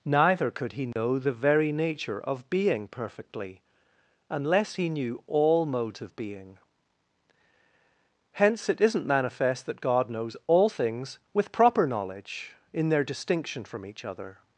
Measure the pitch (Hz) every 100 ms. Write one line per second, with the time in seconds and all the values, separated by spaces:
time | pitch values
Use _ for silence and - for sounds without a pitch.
0 | 147 143 165 185 135 - 123 107 127 113
1 | 117 135 135 113 139 151 156 151 165 151
2 | - 101 - 135 - 185 196 117 104 -
3 | 110 - - 113 95 92 _ _ _ _
4 | _ _ _ 151 143 185 214 - 170 156
5 | 123 120 - 151 151 165 156 127 113 101
6 | 107 - 107 98 95 95 _ _ _ _
7 | _ _ _ _ _ _ _ _ _ _
8 | _ _ _ - 202 226 - - 220 208
9 | 135 139 127 - 127 127 - 117 139 123
10 | 120 113 113 - - 170 214 - 117 117
11 | 135 - _ 208 202 - 240 240 151 113
12 | 95 98 - - - - _ 165 160 151
13 | 135 139 - 170 147 135 104 110 98 107
14 | 110 95 95 98 _